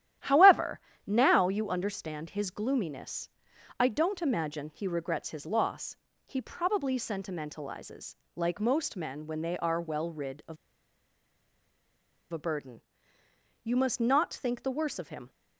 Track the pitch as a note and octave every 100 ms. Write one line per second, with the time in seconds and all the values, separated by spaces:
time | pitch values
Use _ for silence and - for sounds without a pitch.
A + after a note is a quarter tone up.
0 | _ _ - C#4 F#4+ - - - _ _
1 | - G#3+ C#4+ C#4+ F#3 G3+ A3 F3+ G3 -
2 | D#3 D3+ E3 G3+ G3 - A3 C4+ E3 C3+
3 | E2 - - _ _ - - - B3+ G#3+
4 | F4 G#4 D#4 F#3+ D#3 D3 D3+ - G3 E3+
5 | D#3+ D#3 - D3+ D#3 A3 C#3 D3 - -
6 | _ _ _ C4 - - F4+ G#4 C4+ C4
7 | - G3 F#3+ F3 D3+ - D3 - - -
8 | - - _ - E3+ F3 G#3+ D4 - F#3+
9 | D3+ C#3+ D#3 D#3 E3 F3 E3+ E3 D#3+ D3+
10 | E3+ D#3 C3+ C#3 - D#3+ _ _ _ _
11 | _ _ _ _ _ _ _ _ _ _
12 | _ _ _ E3 E3 D3+ C3+ A#2 _ _
13 | _ _ _ _ _ _ A3+ B3 C4 -
14 | A#3 C#4 E4 - B3 B3 C4+ C4 D#4 -
15 | D#3+ C3+ B2 _ _